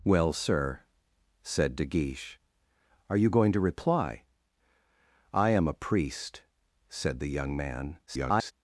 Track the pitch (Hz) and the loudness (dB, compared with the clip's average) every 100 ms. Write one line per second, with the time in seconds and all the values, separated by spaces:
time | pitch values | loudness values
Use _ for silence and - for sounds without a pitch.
0 | 101 92 82 76 - 80 69 65 _ _ | 4 4 4 0 0 0 0 -6 _ _
1 | _ _ _ _ - - 71 65 73 82 | _ _ _ _ -6 0 0 0 -2 0
2 | 69 65 - - _ _ _ _ _ _ | -2 -6 -14 -20 _ _ _ _ _ _
3 | _ 101 110 117 107 98 92 - - 170 | _ 2 4 6 4 4 0 0 0 0
4 | 80 57 _ _ _ _ _ _ _ _ | -2 -8 _ _ _ _ _ _ _ _
5 | _ _ _ 98 107 107 80 71 - 107 | _ _ _ 0 4 4 2 -2 -2 0
6 | 71 - - - _ _ _ _ _ - | 0 -6 -14 -16 _ _ _ _ _ -6
7 | 78 65 71 71 69 71 71 62 71 82 | -4 -4 -4 -4 -4 -4 -6 -6 -10 -12
8 | - 69 65 107 - _ | -12 -6 0 -2 -2 _